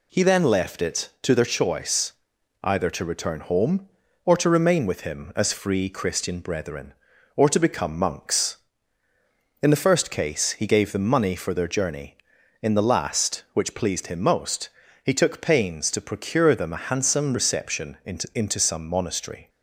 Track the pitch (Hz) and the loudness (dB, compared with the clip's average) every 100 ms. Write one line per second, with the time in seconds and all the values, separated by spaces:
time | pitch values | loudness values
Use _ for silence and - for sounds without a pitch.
0 | _ - 185 185 156 101 80 - 85 - | _ 2 4 6 6 4 0 -4 -4 -4
1 | - _ - 120 120 - 104 78 - - | -8 _ 2 4 4 2 0 -2 -2 -2
2 | - _ _ _ _ _ - 98 87 - | -4 _ _ _ _ _ -2 0 0 -2
3 | 87 85 - 80 - 87 113 190 - _ | -6 -4 -4 -6 -2 0 2 0 -4 _
4 | _ _ - 170 175 170 170 175 104 87 | _ _ 2 2 4 4 4 2 0 -4
5 | 85 71 76 - 104 - 101 95 92 - | -6 -8 -8 -2 -2 -2 -2 -2 -2 -4
6 | 92 - - 90 87 82 76 73 69 _ | -4 -4 -6 -8 -6 -6 -6 -12 -14 _
7 | _ _ _ - 143 185 160 - 85 80 | _ _ _ 4 4 6 2 0 -4 0
8 | 92 69 - - - - _ _ _ _ | -2 -2 -4 -2 -2 -6 _ _ _ _
9 | _ _ _ _ _ _ 147 147 190 180 | _ _ _ _ _ _ 2 4 4 2
10 | - - 78 76 - - 107 107 101 98 | 0 -4 -4 -2 -4 -4 2 2 4 0
11 | 101 135 98 92 - 90 85 - 92 73 | 2 2 2 -2 -4 -2 -2 -2 -2 -4
12 | 73 _ _ _ _ _ 113 104 110 113 | -12 _ _ _ _ _ 0 2 4 2
13 | 71 - - - _ - 95 - 104 90 | 0 -2 -4 -6 _ -2 -2 -2 -2 -2
14 | - 87 120 123 73 - - _ _ _ | -6 -2 0 0 -2 -8 -8 _ _ _
15 | - 135 160 - - 151 92 78 - - | -2 2 0 0 2 2 2 -4 -4 -4
16 | - 104 - 165 165 107 82 85 - 131 | -6 -10 -4 2 4 4 -2 -6 -4 -2
17 | 131 147 147 113 - - - - 76 - | 0 0 0 0 0 -2 -4 -8 -8 -12
18 | - 87 - 123 104 104 - 80 80 90 | -12 -8 -6 -4 -4 0 -2 -2 -2 -2
19 | 87 - - - - _ | -2 -6 -8 -14 -18 _